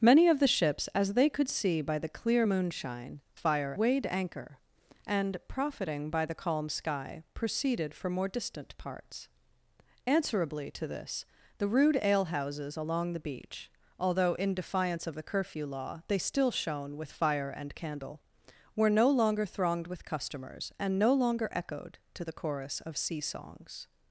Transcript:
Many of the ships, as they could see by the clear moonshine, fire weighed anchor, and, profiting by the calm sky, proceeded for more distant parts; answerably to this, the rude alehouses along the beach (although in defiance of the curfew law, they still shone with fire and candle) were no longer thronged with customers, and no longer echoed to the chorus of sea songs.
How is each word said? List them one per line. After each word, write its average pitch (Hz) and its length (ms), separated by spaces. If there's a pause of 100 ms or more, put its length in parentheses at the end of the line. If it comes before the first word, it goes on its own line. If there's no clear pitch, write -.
Many 285 240
of 311 120
the 277 80
ships, - 480
as 196 180
they 262 160
could 285 180
see 170 360
by 151 160
the 160 100
clear 233 380
moonshine, 151 720 (140)
fire 147 400
weighed 240 340
anchor, 180 520 (460)
and, 196 320 (120)
profiting 156 640
by 160 140
the 160 100
calm 156 340
sky, 151 680
proceeded 214 580
for - 160
more 185 200
distant - 480
parts; - 500 (800)
answerably 165 680
to 156 120
this, - 380 (340)
the 202 80
rude 277 360
alehouses 147 760
along 170 380
the 156 120
beach - 420 (300)
(although 180 360
in 196 200
defiance 180 540
of 151 80
the 156 80
curfew 160 420
law, 139 400
they 196 120
still 262 340
shone 143 440
with 151 140
fire 147 400
and 143 240
candle) 147 460 (560)
were 214 140
no 226 200
longer 214 340
thronged 170 440
with 175 160
customers, - 760
and 196 220
no 233 120
longer 240 380
echoed - 480 (160)
to 170 100
the 165 60
chorus 143 520
of 160 140
sea 160 220
songs. - 680 (220)